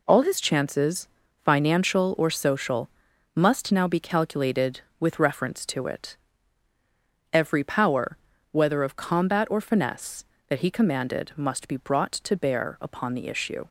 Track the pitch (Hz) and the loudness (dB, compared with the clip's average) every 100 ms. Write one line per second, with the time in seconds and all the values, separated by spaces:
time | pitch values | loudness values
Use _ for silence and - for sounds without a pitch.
0 | - 208 320 381 - 151 143 - 147 180 | 6 4 4 -2 0 0 0 -2 -2 -2
1 | - _ _ _ - 143 151 170 185 196 | -12 _ _ _ 2 2 4 2 2 0
2 | 185 - 160 - 147 135 - 120 - _ | 0 0 -2 0 -2 -2 -2 -4 -4 _
3 | _ _ _ - 185 269 - 190 180 170 | _ _ _ 2 4 2 2 2 2 0
4 | - 170 160 143 131 127 131 131 _ _ | 0 0 0 0 0 0 -2 -4 _ _
5 | 165 - 147 - 127 - - 135 123 - | -2 2 0 2 -8 -6 -8 -6 -6 -8
6 | - - _ _ _ _ _ _ _ _ | -14 -18 _ _ _ _ _ _ _ _
7 | _ _ _ 160 151 151 143 - 208 135 | _ _ _ 2 2 -2 0 2 2 2
8 | - - _ _ _ 151 151 147 135 - | -2 -10 _ _ _ 2 2 2 -2 -4
9 | - 175 185 202 220 214 - 214 127 - | -2 0 2 0 0 -2 2 0 0 -6
10 | - - _ _ _ 135 180 - 214 135 | -14 -16 _ _ _ -2 0 2 2 2
11 | 127 - - - 139 135 - 135 - 139 | -2 -4 -6 -4 -4 -4 -6 -8 0 0
12 | 175 - - 196 139 123 - - - - | 0 -6 -4 0 0 0 -4 -8 -12 -8
13 | 123 123 - - - - - | -6 -6 -6 -8 -6 -8 -10